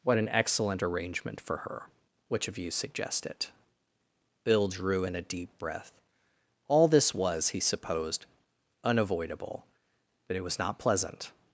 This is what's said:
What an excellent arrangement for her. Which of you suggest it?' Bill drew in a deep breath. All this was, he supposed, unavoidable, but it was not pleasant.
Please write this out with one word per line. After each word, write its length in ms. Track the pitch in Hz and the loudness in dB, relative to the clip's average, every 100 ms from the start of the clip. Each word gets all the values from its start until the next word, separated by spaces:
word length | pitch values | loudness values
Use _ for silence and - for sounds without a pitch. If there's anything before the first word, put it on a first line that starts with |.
What 140 | 123 113 | 4 2
an 120 | 110 | 4
excellent 520 | 113 - - 104 95 | 2 2 0 0 0
arrangement 580 | 90 87 87 82 - - | 0 -2 -4 -6 -8 -10
for 180 | - 78 | -6 -6
her. 260 | - - - _ _ _ _ | -6 -10 -14 _ _ _ _
Which 200 | 110 - | -4 -2
of 100 | 98 | -6
you 140 | 87 | -6
suggest 540 | - - - - - | -6 -6 -6 -4 -4
it?' 260 | - - - - _ _ _ _ _ _ _ _ | -6 -8 -10 -12 _ _ _ _ _ _ _ _
Bill 240 | 120 110 98 | 2 4 4
drew 380 | 95 95 95 | 0 0 0
in 120 | 92 90 | 0 -4
a 60 | |
deep 360 | 90 87 87 _ | -6 -8 -8 _
breath. 420 | 82 78 - _ _ _ _ _ _ _ - | -8 -8 -12 _ _ _ _ _ _ _ 2
All 200 | 147 165 | 6 8
this 260 | 151 - | 6 4
was, 360 | 101 92 82 - | 0 0 0 -2
he 100 | 98 | 0
supposed, 640 | - - - 82 80 - - _ _ _ _ _ | -2 -2 -2 -2 -2 -6 -8 _ _ _ _ _
unavoidable, 840 | 120 117 101 85 80 78 - - - _ _ _ _ _ _ | 0 2 2 0 -2 -8 -8 -10 -14 _ _ _ _ _ _
but 80 | 92 | -4
it 80 | |
was 140 | 87 - | -4 -2
not 200 | 92 110 | -2 0
pleasant. 540 | 120 98 95 - - - _ | 2 2 0 -8 -16 -16 _